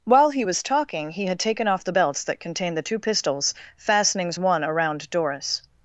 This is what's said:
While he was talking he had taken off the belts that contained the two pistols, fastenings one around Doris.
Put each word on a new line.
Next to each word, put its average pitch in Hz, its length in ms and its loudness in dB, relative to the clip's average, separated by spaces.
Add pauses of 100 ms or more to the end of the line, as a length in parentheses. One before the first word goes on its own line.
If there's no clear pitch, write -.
While 277 280 8
he 262 140 -2
was 185 180 0
talking 214 480 -2
he 185 160 -4
had 185 120 0
taken 220 300 0
off 190 160 0
the 185 80 -2
belts 165 340 0
that 151 160 -4
contained 170 380 -4
the 156 40 -2
two 214 180 -4
pistols, 156 540 -2 (220)
fastenings 196 640 0
one 180 260 2
around 156 480 -2
Doris. 143 520 -2 (220)